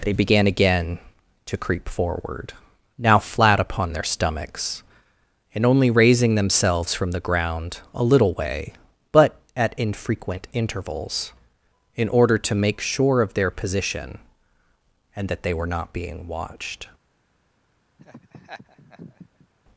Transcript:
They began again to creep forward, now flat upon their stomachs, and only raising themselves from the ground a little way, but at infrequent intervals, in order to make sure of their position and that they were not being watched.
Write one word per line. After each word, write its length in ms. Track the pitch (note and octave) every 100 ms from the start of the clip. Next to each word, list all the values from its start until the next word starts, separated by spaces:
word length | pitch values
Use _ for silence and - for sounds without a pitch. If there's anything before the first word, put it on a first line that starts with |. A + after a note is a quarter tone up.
They 120 | G#2
began 340 | G2+ G2+ G#2 G2+
again 520 | F#2 G2 F2+ E2 E2+ - _ _ _
to 120 | - G2
creep 300 | - F2 -
forward, 640 | - F2 E2 - - - - _ _ _ -
now 220 | A#2 G#2+
flat 400 | - - A2 G2+
upon 340 | F#2+ - F2
their 100 | D#2+
stomachs, 800 | - - E2+ D#2 - - - - _ _ _ _ _ _ _
and 120 | G#2+
only 240 | A#2+ C3+ B2+
raising 460 | A#2 A#2 A#2+ A#2+
themselves 580 | G#2+ G2 - G2 E2+ E2
from 180 | - F#2
the 80 | F2
ground 600 | - F2 E2+ E2 E2+ - -
a 100 | -
little 300 | A#2+ C3+ G2+
way, 400 | F2 D#2 C#2+ - - _ _ _
but 240 | D3+ D3 - _ -
at 180 | A#2 -
infrequent 720 | A2 G2+ - A2 - F2+ -
intervals, 800 | A#2+ A2+ G2 F2 D2+ - - - _ _ _ _ _ _
in 140 | - A2
order 300 | A#2+ A#2 A2
to 160 | -
make 260 | G#2 G#2 G#2
sure 400 | - - C3+ B2+
of 120 | G#2
their 180 | - F#2
position 680 | - G2+ F#2+ - D#2 C2 - _ _ _ _ _ _ _ _ _
and 140 | - F#2+
that 140 | F2
they 100 | F2
were 140 | E2 E2+
not 260 | E2+ E2+
being 340 | F2 E2+ D#2+ E2
watched. 640 | E2 - - - - - _ _ _ _ _ _ _ _ _ _ _ D3 - _ - - - - _ _ - - _ - _ _ _ _